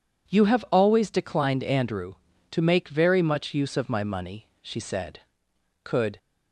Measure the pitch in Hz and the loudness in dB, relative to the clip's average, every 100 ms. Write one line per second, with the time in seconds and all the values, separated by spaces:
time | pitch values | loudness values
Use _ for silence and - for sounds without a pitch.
0 | _ _ _ 190 202 240 - 180 202 226 | _ _ _ 4 4 2 2 4 4 4
1 | 208 185 - 165 139 131 120 135 120 104 | 2 -4 -2 -2 0 -2 0 0 0 -4
2 | 90 - _ _ _ - 165 180 - 143 | -8 -14 _ _ _ 0 2 2 0 0
3 | 175 185 160 147 - 143 139 147 120 110 | 2 4 2 -2 -4 -4 -2 -4 -2 -4
4 | 104 95 90 107 _ _ - 117 - 98 | -2 -6 -8 -12 _ _ -10 -10 -6 -6
5 | 87 - _ _ _ _ _ _ - 135 | -6 -14 _ _ _ _ _ _ -4 -2
6 | 110 101 _ _ _ | -2 -6 _ _ _